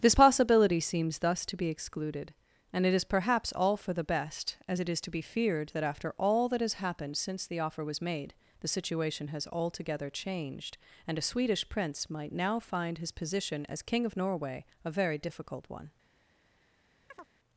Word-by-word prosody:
This 235 -1 +9
possibility 235 -9 +9
seems 160 -1 0
thus 170 0 +1
to 195 - -4
be 180 -4 -1
excluded, 155 -1 -6 0.4
and 185 0 +2
it 185 - +5
is 185 - +4
perhaps 220 +4 +2
all 190 +3 +3
for 190 -3 -4
the 170 -1 -2
best, 155 -1 -2
as 180 0 -1
it 180 -1 -1
is 170 - 0
to - - -8
be 165 - -3
feared 165 -7 0
that 155 -1 -2
after 150 +2 -3
all 220 +6 +4
that 245 -1 +1
has 225 -2 +1
happened 170 -6 -5
since 190 +1 -2
the 170 -1 -5
offer 155 0 -3
was 150 0 -4
made, 165 -5 -4 0.3
the 160 - -6
situation 160 -2 -1
has 150 -1 -5
altogether 165 -4 -4
changed, 170 -5 -6 0.3
and 160 -1 -2
a - - -3
Swedish 220 - +1
Prince 170 -9 -3
might 150 -2 -8
now 200 +6 +1
find 175 -6 -4
his 170 -1 -5
position 165 -4 -3
as - - -6
King 235 0 0
of 215 -4 -3
Norway 175 -8 -3 0.2
a 165 - -3
very 170 -2 +1
difficult 155 +2 -9
one. - - -13
170 Hz, 185 wpm, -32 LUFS, 155-195 Hz, 0.4 s, This